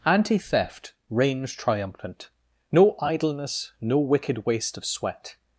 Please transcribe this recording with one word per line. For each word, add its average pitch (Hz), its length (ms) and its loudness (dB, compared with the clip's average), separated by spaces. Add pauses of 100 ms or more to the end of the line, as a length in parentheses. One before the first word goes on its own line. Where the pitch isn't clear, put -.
Anti 202 340 4
theft - 560 -4 (160)
reigns 131 420 0
triumphant. 95 800 -4 (420)
No 190 300 6
idleness, 151 800 -4
no 117 160 2
wicked 135 480 0
waste 113 320 -2
of - 80 -12
sweat. - 500 -8 (220)